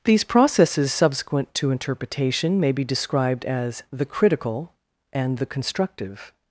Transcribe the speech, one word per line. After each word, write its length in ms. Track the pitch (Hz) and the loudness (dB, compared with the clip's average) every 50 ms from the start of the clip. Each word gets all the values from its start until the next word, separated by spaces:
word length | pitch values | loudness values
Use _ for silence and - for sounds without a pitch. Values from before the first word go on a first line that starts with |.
| _ | _
These 200 | 226 220 208 - | 4 4 4 2
processes 680 | - - 240 262 294 - - 170 - - 156 143 135 | 4 4 4 4 6 6 4 4 4 4 -2 -2 -2
subsequent 600 | - - 170 151 139 - - - 147 143 131 _ _ | 2 2 2 2 2 -2 -6 -2 -2 -2 -2 _ _
to 140 | - 147 135 | -4 -2 -2
interpretation 880 | 131 127 - - 131 - 127 - - - 139 131 123 - - 165 190 196 | -2 -2 -4 -6 -6 -6 -6 -10 -4 -2 -2 -2 -2 -2 -2 0 0 2
may 120 | 170 135 | 2 2
be 120 | 135 135 135 | 0 0 -2
described 640 | 123 135 127 - - - 139 131 127 127 123 - | -2 -4 -4 -4 -2 0 0 0 0 -2 -2 -4
as 380 | - 131 127 120 120 120 - - _ | -4 -4 -4 -4 -6 -6 -10 -14 _
the 140 | - 127 143 | -6 -6 -6
critical 680 | - - - 214 208 165 - - 120 110 123 170 - _ _ _ _ _ _ _ _ - | -6 0 2 2 2 2 0 -2 -6 -6 -6 -10 -12 _ _ _ _ _ _ _ _ -6
and 240 | 135 127 131 131 | -4 -2 -2 -2
the 80 | 120 135 | -4 -4
constructive. 880 | - - 135 127 - - - 190 - _ - 101 95 98 - - - _ _ _ _ | -6 -6 -6 -6 -4 -2 -2 -4 -4 _ -12 -12 -12 -12 -16 -20 -20 _ _ _ _